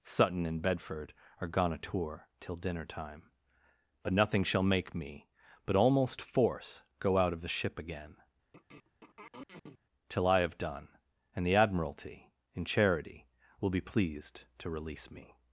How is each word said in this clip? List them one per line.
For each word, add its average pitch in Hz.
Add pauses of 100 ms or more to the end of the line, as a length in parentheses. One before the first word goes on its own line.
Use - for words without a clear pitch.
Sutton 90
and 82
Bedford 82 (260)
are 90
gone 87
a 78
tour, 80 (120)
till 90
dinner 85
time: 76 (720)
but -
nothing 101
shall 92
make 95
me, 73 (340)
but 98
almost 127
force, - (160)
go 95
out 90
of 82
the 85
ship -
again, 78 (1900)
till 92
I 92
have 85
done; 76 (460)
and 90
the 92
Admiralty, 92 (180)
in 87
charity, 92 (340)
will 98
be 92
pleased 80 (140)
to 92
release 80
me. - (140)